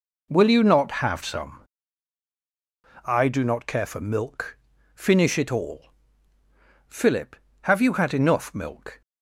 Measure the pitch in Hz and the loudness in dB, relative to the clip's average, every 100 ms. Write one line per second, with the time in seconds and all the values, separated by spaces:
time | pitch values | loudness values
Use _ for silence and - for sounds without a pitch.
0 | _ _ _ 156 214 233 214 151 131 - | _ _ _ 2 4 6 6 4 2 -4
1 | 120 87 - - 69 - _ _ _ _ | -4 -4 -6 -10 -10 -16 _ _ _ _
2 | _ _ _ _ _ _ _ _ _ - | _ _ _ _ _ _ _ _ _ -16
3 | - 120 135 135 120 120 - 120 101 - | -2 0 2 0 -2 -2 -4 -4 -4 -8
4 | 98 110 120 - - - _ _ _ _ | -4 -4 -4 -10 -14 -14 _ _ _ _
5 | - 190 165 - 131 120 78 76 _ _ | 2 4 2 0 -2 -4 -6 -12 _ _
6 | _ _ _ _ _ _ _ _ _ - | _ _ _ _ _ _ _ _ _ -2
7 | 233 110 71 - _ _ - 196 254 190 | 0 0 -6 -20 _ _ -2 0 0 0
8 | 156 139 143 151 - 107 80 - - - | -2 2 2 0 -4 -10 -10 -12 -20 -20
9 | _ _ | _ _